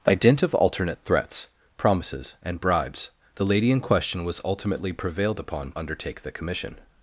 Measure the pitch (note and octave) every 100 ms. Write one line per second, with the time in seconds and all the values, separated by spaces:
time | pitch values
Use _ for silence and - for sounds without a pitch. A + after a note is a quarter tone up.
0 | - F#2+ A#2 C#3 F3+ - F#2 - F2+ D2+
1 | - E2 - - - _ _ - A2 F#2
2 | - - B1+ - F2 - F#2 E2+ - -
3 | - _ _ - G2 G2+ A#2+ C3 - F#2+
4 | - F#2 F2 E2 - G2 G2+ C#2+ F#2 F2
5 | F#2 E2 G#2 G#2+ - D#2 C#2 - D#2 D#2
6 | C#2+ C#2 - - E2 F2+ G2+ F2 - _